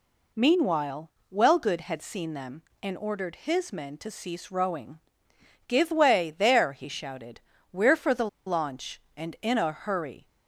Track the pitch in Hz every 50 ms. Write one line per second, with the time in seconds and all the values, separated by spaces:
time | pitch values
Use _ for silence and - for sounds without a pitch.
0 | _ _ _ _ _ _ _ 220 233 294 349 370 277 190 165 151 147 143 135 151
1 | 160 - _ _ _ _ 185 196 220 277 339 339 - 214 180 165 160 - 175 156
2 | - - - 175 165 160 156 143 131 127 127 160 _ _ _ _ - 196 190 -
3 | 208 214 208 190 190 175 170 - - 294 330 370 349 - 208 165 143 139 143 151
4 | - 196 - - - 180 170 170 - - 190 185 185 190 175 147 113 - 156 160
5 | _ _ _ _ _ _ _ _ _ _ _ _ _ - 240 262 330 320 330 311
6 | 302 269 226 185 170 160 156 165 196 233 262 240 180 139 139 - 165 143 - -
7 | 160 139 135 131 120 120 113 - _ _ _ _ _ _ - 180 208 247 320 220
8 | - 330 254 - 233 208 _ _ _ 185 180 165 156 143 131 127 - - - -
9 | _ _ _ - 160 165 160 _ - 220 254 233 175 156 151 - - 208 196 180
10 | 160 135 92 - _ _ _ _ _